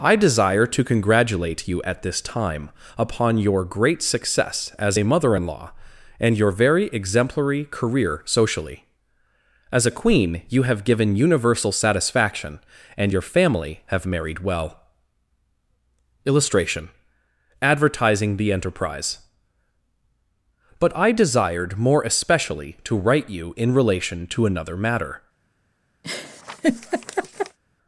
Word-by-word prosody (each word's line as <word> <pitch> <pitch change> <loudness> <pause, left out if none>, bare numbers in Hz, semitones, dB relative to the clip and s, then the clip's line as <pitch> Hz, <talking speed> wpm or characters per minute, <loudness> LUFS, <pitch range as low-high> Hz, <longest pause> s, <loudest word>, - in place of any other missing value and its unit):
I 210 - +7
desire 115 - +4
to 135 +2 0
congratulate 105 -8 +1
you 90 -2 -3
at - - -6
this - - -3
time 75 -1 -6 0.3
upon 115 -1 0
your 100 -3 +1
great 90 - 0
success - - -1
as 100 0 +1
a 105 - +3
mother 125 -1 +3
in 90 -3 -1
law, - - -11 0.5
and 115 -1 +2
your 105 -2 +3
very 140 - +3
exemplary 130 +8 -1
career 130 -2 -2
socially. 115 -2 -1 0.9
As 125 -1 +3
a - - -2
queen 95 - +2
you 130 +2 +3
have 125 -6 -1
given 110 -4 +2
universal 120 - +3
satisfaction, 95 -7 0 0.4
and 100 -1 0
your 95 -2 0
family 90 - 0
have 95 -1 -4
married 80 -2 -5
well. 85 -5 -5 1.4
Illustration: 140 +1 +1 0.7
ADVERTISING 120 -8 +3
THE 105 +1 -1
ENTERPRISE. 95 -2 -4 1.6
But 170 - +4
I 215 +6 +4
desired 105 - +1
more 135 +6 +3
especially 75 +3 0
to 115 - -2
write 140 +7 +2
you 85 -4 -10
in 115 +2 0
relation 95 -9 0
to 115 +6 -1
another 85 -5 -3
matter. 115 +5 -3
110 Hz, 115 wpm, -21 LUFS, 95-130 Hz, 1.6 s, I